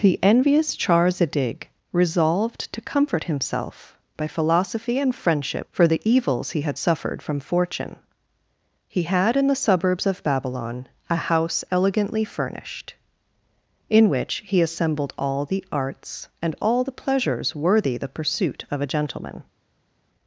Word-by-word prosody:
THE 195 Hz, -4 st, +5 dB
ENVIOUS 280 Hz, +9 st, +5 dB
Char 175 Hz, -1 st, +4 dB
Zadig 150 Hz, -9 st, -2 dB, 0.2 s
resolved 175 Hz, +5 st, +1 dB
to 225 Hz, -, -6 dB
comfort 285 Hz, -, 0 dB
himself 145 Hz, -6 st, -4 dB, 0.2 s
by 155 Hz, -, -2 dB
philosophy 180 Hz, -, 0 dB
and 270 Hz, -2 st, +1 dB
friendship 155 Hz, -, -1 dB
for 175 Hz, -, +5 dB
the 160 Hz, 0 st, +1 dB
evils 220 Hz, -, +2 dB
he 155 Hz, -, -2 dB
had 145 Hz, -1 st, -3 dB
suffered 165 Hz, -3 st, -1 dB
from 145 Hz, -2 st, -4 dB
fortune. 180 Hz, +5 st, -2 dB, 0.9 s
He 180 Hz, -, -1 dB
had 185 Hz, +7 st, +2 dB
in 275 Hz, 0 st, +3 dB
the 275 Hz, -, +3 dB
suburbs 185 Hz, -8 st, +2 dB
of 195 Hz, -2 st, -1 dB
Babylon 125 Hz, -3 st, -3 dB, 0.2 s
a 170 Hz, -, +2 dB
house 165 Hz, 0 st, 0 dB
elegantly 200 Hz, +4 st, +1 dB
furnished, -, -, -7 dB, 1.0 s
in 220 Hz, 0 st, +7 dB
which 210 Hz, -, -1 dB
he 190 Hz, -2 st, +2 dB
assembled 160 Hz, -3 st, -1 dB
all 140 Hz, +1 st, -2 dB
the 190 Hz, +4 st, -3 dB
arts 135 Hz, -1 st, -5 dB
and 165 Hz, -2 st, -1 dB
all 240 Hz, +4 st, +2 dB
the 270 Hz, -, -6 dB
pleasures 265 Hz, -7 st, -1 dB
worthy 165 Hz, -, +2 dB
the 140 Hz, -, -6 dB
pursuit 155 Hz, +2 st, -2 dB
of 145 Hz, -1 st, -3 dB
a -, -, -1 dB
gentleman. 150 Hz, +1 st, -4 dB
175 Hz, 140 wpm, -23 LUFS, 150-215 Hz, 1.0 s, in